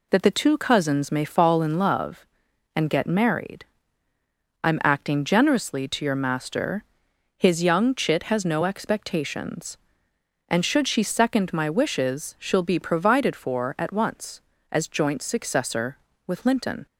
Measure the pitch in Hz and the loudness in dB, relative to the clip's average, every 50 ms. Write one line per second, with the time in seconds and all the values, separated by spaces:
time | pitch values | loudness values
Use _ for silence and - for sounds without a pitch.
0 | _ _ - 190 - 202 - - - 294 302 294 - - 254 208 160 151 143 143 | _ _ 0 4 4 4 2 4 2 2 2 2 2 4 4 4 4 2 0 0
1 | 139 - 151 147 151 - - - 175 165 165 165 160 156 156 170 196 185 131 - | 0 -2 -2 -2 -2 0 2 4 4 6 4 4 2 0 0 0 2 2 2 0
2 | 73 73 - - _ _ _ _ _ _ _ _ _ _ _ 160 156 147 - 143 | -2 -6 -10 -16 _ _ _ _ _ _ _ _ _ _ _ -2 0 2 0 0
3 | - - 170 196 233 240 165 120 - - - - - _ _ _ _ _ _ _ | 0 0 2 2 2 2 2 0 -4 -10 -16 -18 -20 _ _ _ _ _ _ _
4 | _ _ _ _ _ _ _ _ _ _ _ _ - 165 160 151 - 151 143 139 | _ _ _ _ _ _ _ _ _ _ _ _ 0 0 0 2 2 2 2 2
5 | _ - 147 147 143 - 196 214 277 311 277 214 - - - 135 135 135 - - | _ -2 -2 -2 0 2 4 4 4 4 2 0 -2 -4 -6 -6 -6 -6 -6 -4
6 | 147 143 135 135 135 131 127 127 - - - 101 92 - 175 214 - _ _ _ | -2 -2 -2 -2 -2 -2 -2 -4 -6 -6 -4 -4 -4 -2 -4 -6 -8 _ _ _
7 | _ _ _ _ _ _ _ _ - 185 170 160 170 175 165 185 226 254 262 - | _ _ _ _ _ _ _ _ 2 4 4 4 2 2 2 4 2 0 0 -2
8 | - - 156 170 - - 214 220 185 175 156 156 165 185 202 - - - 208 208 | 0 0 0 0 0 -2 -2 -2 0 0 0 0 0 -2 -4 -6 -4 -4 -4 -4
9 | _ - - 165 139 - - - 71 - - - - - - _ _ _ _ _ | _ -4 -4 -4 -4 -4 -8 -8 -8 -8 -10 -10 -12 -14 -16 _ _ _ _ _
10 | _ _ _ _ _ _ _ _ _ _ 175 175 175 - - 294 277 - - 233 | _ _ _ _ _ _ _ _ _ _ 0 0 0 2 0 0 0 2 0 0
11 | 202 - - - 226 233 - 226 190 165 - 160 156 151 156 214 294 - - - | 0 0 2 2 2 2 2 0 -2 0 -2 -2 -2 0 0 0 -2 0 -2 -2
12 | 131 127 131 147 - - - _ - - - 226 185 - 185 156 - - 170 160 | -2 -2 -2 -4 -10 -14 -16 _ -4 0 0 2 2 2 -2 -2 0 -2 -2 2
13 | 170 208 240 277 247 185 143 - - 139 127 123 123 127 151 - 170 - 190 208 | 4 4 4 4 2 0 -2 -2 -6 -4 -2 -2 -2 -4 -4 -6 -6 -4 -2 -2
14 | 226 143 - - - - - - _ _ _ _ _ _ - 156 160 - - - | -2 -2 -4 -8 -16 -16 -16 -18 _ _ _ _ _ _ -4 -4 -4 -2 -2 -2
15 | 156 143 147 - - - - 233 - - - 139 123 - - 117 113 127 135 _ | 0 0 -2 -4 -6 -4 -6 -4 -4 -2 -2 -2 -2 0 -4 -4 -4 -4 -8 _
16 | _ _ _ _ _ - 180 - - 240 269 247 - 113 73 - - _ _ | _ _ _ _ _ -8 -8 -2 0 0 0 0 -2 -6 -8 -8 -12 _ _